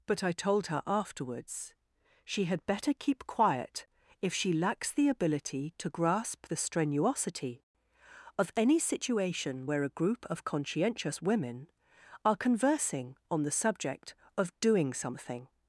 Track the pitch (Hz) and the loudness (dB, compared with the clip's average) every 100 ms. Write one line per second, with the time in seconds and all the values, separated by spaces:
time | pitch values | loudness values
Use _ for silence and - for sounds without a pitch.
0 | - 202 185 170 202 202 185 147 - 202 | -2 0 0 0 2 2 0 -4 0 -2
1 | 190 - 127 120 - - - _ _ _ | -2 -8 -8 -8 -10 -12 -12 _ _ _
2 | _ _ - - 175 185 - 202 - 277 | _ _ -6 -2 0 0 -2 -2 0 0
3 | - - - - 214 131 - - - _ | -2 -2 -4 4 4 4 -4 -12 -16 _
4 | _ _ 185 - 190 160 180 - - - | _ _ -4 0 0 2 2 0 -4 2
5 | 285 254 165 147 - 135 151 - - - | 2 4 2 0 -2 -6 -6 -6 -8 0
6 | 165 196 233 - - 165 - 175 151 143 | 2 2 -2 -10 -8 -6 -2 0 0 2
7 | 196 285 - - 131 120 _ _ _ _ | 2 0 -6 -6 -8 -10 _ _ _ _
8 | - - - - 190 - 226 320 - - | -20 -20 -8 -2 -2 2 4 4 2 -2
9 | - 226 185 170 143 131 131 147 139 - | 0 0 0 -2 -4 -6 -2 0 0 0
10 | 170 240 - 165 - 151 143 156 202 233 | 0 0 -4 -6 -2 -2 -2 0 0 0
11 | 147 - 185 226 123 120 143 _ _ _ | -6 -2 0 0 0 -8 -14 _ _ _
12 | - - 214 214 247 226 262 302 - 139 | -20 -2 0 2 2 4 4 2 0 -4
13 | 123 - _ 165 147 - 226 220 143 - | -8 -14 _ 0 0 0 0 0 -4 -6
14 | - - - - 180 _ 226 208 139 127 | -12 -20 -8 -4 -4 _ 4 4 2 -2
15 | 135 131 - 123 131 _ | -6 -6 -8 -10 -12 _